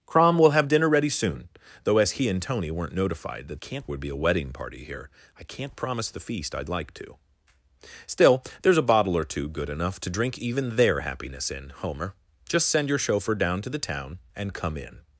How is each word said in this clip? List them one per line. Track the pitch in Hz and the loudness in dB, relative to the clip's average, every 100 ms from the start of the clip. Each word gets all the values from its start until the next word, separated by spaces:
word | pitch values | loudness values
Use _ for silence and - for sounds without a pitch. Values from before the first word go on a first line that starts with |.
"Crom | _ 165 170 170 | _ 6 6 8
will | 160 | 6
have | 151 143 | 6 4
dinner | 151 160 | 2 4
ready | 151 147 | 4 2
soon, | - 101 67 - - - - | 0 -2 -4 -12 -20 -20 -6
though | - 107 | 2 4
as | 104 | 4
he | - 123 | 0 -2
and | 92 | -2
Tony | - 123 78 | -2 -4 -2
weren't | 80 82 | -4 -4
notified | 87 95 85 - 58 69 | -2 -2 -2 -8 -10 -10
that | |
can't | 73 - 135 - | -12 -10 -10 -8
would | 71 | -8
be | 71 | -6
a | 69 | 0
wedding | 82 90 67 | 2 2 -2
party | 65 62 64 | -10 -12 -12
here, | 65 64 - _ _ - | -12 -14 -14 _ _ -20
I | |
can't | - - 135 - | -16 -10 -10 -8
promise | 127 117 107 | -6 -4 -6
the | - | -10
feast | - 113 76 | -8 -8 -6
I'd | 67 69 | -8 -6
like | 87 76 | -6 -8
to. | - - - _ _ _ _ _ _ - - - | -14 -18 -18 _ _ _ _ _ _ -20 -20 -14
Still, | - 160 127 - - | 6 6 6 0 0
there's | - 170 | 4 4
a | |
bottle | 123 110 98 85 | 6 4 4 0
or | |
two | 78 - 73 | -2 -4 -6
good | 78 73 | -6 -6
enough | 76 87 92 | -4 -4 -4
to | - | -6
drink | 87 123 - | -2 -2 -2
even | 120 127 127 113 | -4 -2 -2 4
their | 117 71 | 4 4
happiness | 69 67 69 65 - | -4 -8 -10 -8 -8
in, | 67 69 | -8 -12
Homer. | - 90 71 90 - _ _ - | -8 -6 -4 -8 -8 _ _ -4
Just | 170 - | -2 2
send | 156 143 | 0 0
your | 143 | -2
chauffeur | - 104 - | 0 0 0
down | 107 87 92 | -2 0 -2
to | 113 | -4
the | 147 | -6
town, | - 71 67 82 _ | -6 -8 -8 -14 _
and | - 101 | -10 -8
come | - 85 76 | -6 -6 -6
in." | 62 - _ | -10 -16 _